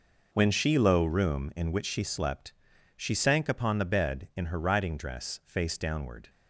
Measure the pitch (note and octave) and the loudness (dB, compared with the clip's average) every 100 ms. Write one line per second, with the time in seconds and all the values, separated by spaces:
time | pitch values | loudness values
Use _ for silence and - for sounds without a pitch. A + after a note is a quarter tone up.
0 | _ _ _ - G#2 G2+ C#3+ D3+ G2+ F2 | _ _ _ 2 2 2 2 4 6 6
1 | E2 F2 F#2+ C#2+ C#2+ - E2 F#2 - - | 4 2 2 0 -4 -4 -2 -2 -4 -6
2 | G2+ - D2 C#2 - _ _ _ _ - | -4 -2 -4 -4 -12 _ _ _ _ -12
3 | - G#2+ C#3 D3+ D3+ - A#2 G#2+ F2+ G2+ | -4 2 4 2 0 -2 0 0 0 0
4 | D2+ C2+ - - E2+ F2 E2+ G2+ F#2+ D2+ | 0 -2 -8 -6 -4 -2 0 0 0 -6
5 | C#2+ B1 - - _ F#2+ E2 - D#2+ D#2 | -8 -10 -12 -14 _ -4 -4 -4 -4 -4
6 | C2 A1+ - _ | -6 -12 -20 _